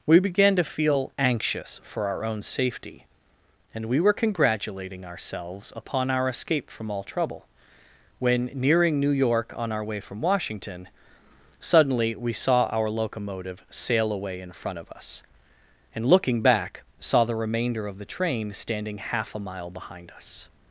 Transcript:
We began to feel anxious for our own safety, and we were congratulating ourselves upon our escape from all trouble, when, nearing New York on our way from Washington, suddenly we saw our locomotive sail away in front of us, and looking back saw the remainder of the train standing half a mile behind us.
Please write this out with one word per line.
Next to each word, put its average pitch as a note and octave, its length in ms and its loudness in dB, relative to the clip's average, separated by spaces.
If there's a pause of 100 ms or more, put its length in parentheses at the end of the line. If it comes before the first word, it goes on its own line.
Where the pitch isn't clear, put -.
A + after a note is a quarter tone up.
We D#3+ 120 10
began G3 360 4
to F3+ 80 4
feel D3 560 0
anxious B2 640 0
for G#2+ 240 -4
our G2 180 -2
own A2 160 -2
safety, - 640 -2 (680)
and A2+ 120 -6
we B2 140 2
were G3 140 6
congratulating G#2+ 920 0
ourselves F2+ 720 -8
upon B2+ 340 -2
our C3 180 2
escape - 440 -2
from A2 180 -8
all G2+ 140 -4
trouble, C#3 420 -4 (720)
when, B2 380 2
nearing D3+ 440 4
New C#3+ 120 4
York A#2+ 440 2
on A#2 160 -2
our G#2+ 120 -2
way G#2+ 160 -4
from G#2+ 200 -10
Washington, G#2+ 680 -4 (720)
suddenly B2+ 580 4
we A#2 160 -2
saw B2 380 4
our A2 180 0
locomotive G2+ 800 -4
sail A2+ 420 0
away F#2+ 300 -4
in F2+ 100 -12
front F2+ 280 -8
of D#2+ 120 -16
us, - 300 -10 (720)
and A2+ 100 -4
looking B2 380 4
back G#2+ 400 2 (180)
saw B2 240 4
the A2+ 120 0
remainder A2+ 500 -2
of G2 140 -8
the G2+ 60 -8
train A#2 480 -4
standing G#2+ 440 -4
half - 380 -6
a G#2 40 -6
mile F#2 300 -8
behind F2+ 460 -14
us. - 320 -10 (240)